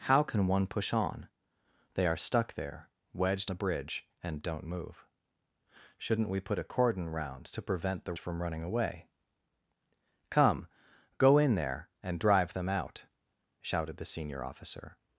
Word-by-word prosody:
"How 135 +3 +7
can 110 -10 +1
one 95 +1 +3
push 95 - -2
on? - - -1 0.6
They 95 -2 +2
are 80 -1 +2
stuck 115 +7 +1
there, - - -8 0.2
wedged 95 +2 +1
the 95 - -2
bridge, 90 - -3
and 80 -4 -6
don't 80 -2 -4
move. 85 0 -8 0.9
Shouldn't 110 -1 0
we 95 0 -1
put 100 +2 -2
a - - -2
cordon 115 -9 +1
round 75 -5 -6
to - - -7
prevent 95 0 -2
the 85 - -4
from 85 0 -5
running 85 -2 -3
away?" 115 +7 -2 1.2
"Come, - - +5 0.5
go 135 +2 +9
in 145 -7 +5
there 65 -7 -3
and 85 -2 -4
drive 95 -4 +5
them 95 0 -3
out!" 95 -3 -3 0.5
shouted 80 -2 -2
the - - -8
senior 75 -5 -3
officer. 65 - -7
90 Hz, 155 wpm, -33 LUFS, 80-105 Hz, 1.2 s, go